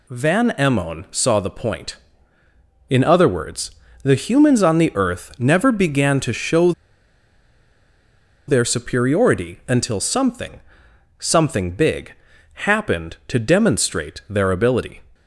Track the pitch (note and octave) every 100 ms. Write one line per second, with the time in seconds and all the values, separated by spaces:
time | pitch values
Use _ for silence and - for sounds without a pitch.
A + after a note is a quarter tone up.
0 | _ B2 D3+ G3 A#3+ - C#3 A2+ E2 D#2+
1 | - - B2+ G#2+ F#2 - A2+ D#2 - -
2 | _ _ _ _ _ _ _ _ _ B2+
3 | C#3 F3 D#3 F2+ D2 - - - - -
4 | C3+ C3+ - C4 D4+ B3 F3 D#3+ E3 G2
5 | F#2 F2+ - - B2 F3+ C4+ G#3+ F3+ C#3
6 | C#3 C#3 C3 A2 - D#3+ F3 E3+ _ _
7 | _ _ _ _ _ _ _ _ _ _
8 | _ _ _ _ - C3 A#2+ A#2+ - B2+
9 | B2 D#3+ A#3+ A#2+ F2 F2+ - B2 - G2+
10 | - B3 C4+ - - - - _ _ _
11 | _ _ - E3+ D3+ G#2+ F2+ F#2 D3+ D2+
12 | C#2+ - _ - _ - - G#3+ - F2
13 | E2 - - B2 A2 F3+ A3+ A2 - F#2
14 | D2+ - - G2+ F#2+ F#2 A#2+ A#2+ E2+ -
15 | - -